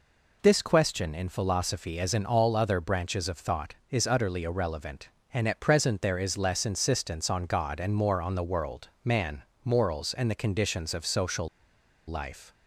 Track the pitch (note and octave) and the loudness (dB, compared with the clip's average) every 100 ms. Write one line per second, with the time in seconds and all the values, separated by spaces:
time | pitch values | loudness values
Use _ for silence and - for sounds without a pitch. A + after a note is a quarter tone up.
0 | _ _ _ _ G3+ G3+ - E3 D3+ - | _ _ _ _ 6 6 4 4 4 0
1 | E2+ D#2 F#2 - F#2+ F2+ F2+ G2 F#2 E2 | -4 -2 -4 0 2 2 0 -4 -6 -2
2 | F2+ G#2+ G2 A#2 A2+ A2 G#2+ F#2 D#2+ F#2 | 0 0 2 4 4 2 2 0 0 -2
3 | F2 G2+ F2+ E2 - E2 D2 - _ C3 | -2 -4 -4 -4 -2 -2 -4 -16 _ -2
4 | G#2+ B2 G2+ F2+ E2 F2+ E2+ D#2 D#2 C2+ | 2 2 0 -2 -4 -2 -2 -4 -8 -12
5 | - _ _ B2+ A2 - - D3+ C#3+ G2+ | -18 _ _ -2 0 0 4 4 4 0
6 | G2+ F2+ F#2+ G2 F#2+ F2 A2+ F#2+ - B2+ | 0 0 -2 0 0 0 -2 -2 0 0
7 | - D#2+ - F#2 F2 F#2 D2 D2+ F#2 G#2 | -2 -6 -2 -2 0 -2 -2 -4 -2 2
8 | G#2 F#2 F2 F#2 F2 F2+ D2 A#1+ - _ | 2 2 0 -2 -2 -2 -2 -8 -16 _
9 | A#2+ A#2 E2 C#2 - _ A#2+ A#2+ G2 D2+ | 0 0 0 -6 -14 _ 0 2 2 0
10 | D2 - A#2+ G#2 A2 F#2+ G2+ F2+ E2 F2 | -4 -2 -2 0 0 0 0 -2 -4 -6
11 | - - F2+ - E2 _ _ _ _ _ | -2 -2 0 -2 -6 _ _ _ _ _
12 | - D#2+ C#2 - - _ | -10 -8 -8 -12 -20 _